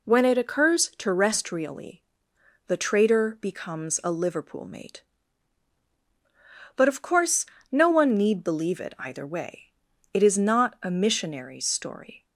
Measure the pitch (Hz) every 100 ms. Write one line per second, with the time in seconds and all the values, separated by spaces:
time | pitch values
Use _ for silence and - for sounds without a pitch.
0 | - 247 254 247 240 277 311 339 - -
1 | 214 180 202 214 - 170 151 135 - 185
2 | _ _ _ _ _ _ _ 175 - 208
3 | 214 226 220 220 202 - - 160 160 -
4 | 175 165 175 165 - - 90 - - -
5 | _ _ _ _ _ _ _ _ _ _
6 | _ _ _ _ _ - - - 262 269
7 | - 349 339 - - _ _ 262 339 320
8 | 294 208 208 190 170 156 165 185 - -
9 | 131 131 143 165 131 - _ _ _ _
10 | _ 196 208 196 202 226 247 - 185 180
11 | 214 - 170 139 127 131 - - - -
12 | - - _